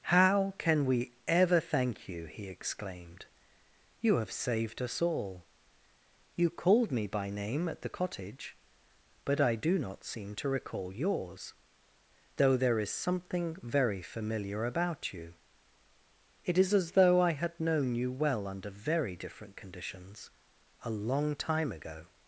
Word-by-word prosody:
"How 190 +2 +6
can 155 -4 +3
we 125 -1 0
ever 175 0 +6
thank 125 -7 -1
you?" 85 -2 -7
he 100 +5 -10
exclaimed. 90 -2 -7 0.7
"You 225 -4 +5
have 110 - -2
saved 115 -2 -2
us 125 +4 -3
all. 100 - -1 0.9
You 175 0 +4
called 200 +7 +4
me 110 -4 0
by 100 -1 -3
name 105 - -2
at 160 - -5
the - - -5
cottage, 110 - -6 0.7
but 140 +1 +2
I 120 -5 +4
do 165 - +2
not 110 - -6
seem 105 -2 -7
to 140 - -2
recall 95 -8 -3
yours, 95 - -3 0.8
though 135 -2 +6
there 125 -3 +3
is 105 -1 -1
something 175 -2 -2
very 120 -6 +1
familiar 110 +1 -4
about 170 +4 -2
you. 85 -1 -11 1.1
It 175 0 0
is 190 +2 +5
as 185 -5 +3
though 180 -1 +8
I 175 -1 +4
had 170 +2 -4
known 150 -7 +1
you 125 +1 -1
well 130 -7 0
under 95 +1 -7
very 110 - -1
different 105 +3 -12
conditions 95 +1 -11 0.5
a 115 - -4
long 135 +8 0
time 160 0 -1
ago." 80 +1 -12
125 Hz, 145 wpm, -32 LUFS, 100-165 Hz, 1.1 s, though